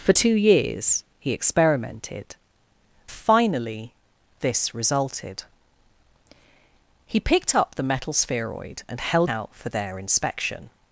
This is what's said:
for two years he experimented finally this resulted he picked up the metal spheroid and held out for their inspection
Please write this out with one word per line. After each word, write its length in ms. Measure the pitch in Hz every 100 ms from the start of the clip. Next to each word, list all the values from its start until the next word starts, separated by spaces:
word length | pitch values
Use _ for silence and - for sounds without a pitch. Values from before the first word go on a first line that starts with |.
for 120 | -
two 220 | 185 233
years 680 | 220 208 175 - 101 - 160 _ _
he 160 | 139
experimented 1040 | 110 - - 160 139 117 110 - 107 - - _ _ _ _ _ _ -
finally 840 | - - 226 233 143 117 110 113 _ _ _ _ _
this 340 | 139 117 -
resulted 680 | - 117 139 135 - - 95 - _ _ _ _ _ _ _ _ - _ _ _ _ _ _ _
he 120 | 220
picked 360 | - 359 -
up 220 | 240 - -
the 60 |
metal 300 | 135 131 -
spheroid 720 | 147 - 123 113 95 92 - -
and 120 | 123
held 300 | - 170 170
out 220 | 110 -
for 140 | - -
their 280 | 110 98 95
inspection 680 | 95 - 151 - - 87 120 _ _